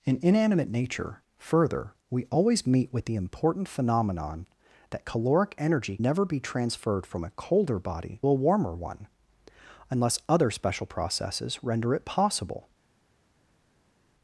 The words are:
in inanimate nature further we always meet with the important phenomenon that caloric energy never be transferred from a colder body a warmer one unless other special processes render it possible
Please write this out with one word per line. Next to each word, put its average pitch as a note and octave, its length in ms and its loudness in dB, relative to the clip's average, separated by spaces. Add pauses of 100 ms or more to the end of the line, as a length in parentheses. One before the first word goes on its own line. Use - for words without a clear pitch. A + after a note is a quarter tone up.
in B2+ 200 2
inanimate G3 480 4
nature A2+ 500 -4 (160)
further C3 560 0 (160)
we B2 220 -2
always G3 340 2
meet B2+ 260 2
with A#2 140 -4
the A#2 80 -4
important D#3+ 540 -2
phenomenon F#2+ 840 -2 (440)
that - 140 -10
caloric C#3 540 0
energy C#3+ 440 0
never D#3+ 240 2
be D#3 140 -4
transferred A2+ 680 -2
from F2 180 -6
a D#2+ 120 -8
colder E3 420 0
body F#2+ 480 -8
a C#3 80 6
warmer C#3 400 2
one E2+ 340 -10 (840)
unless B2 400 2
other D3 220 4
special - 360 -4
processes G2 760 -6
render A#2 300 0
it - 120 -4
possible - 640 -2 (1500)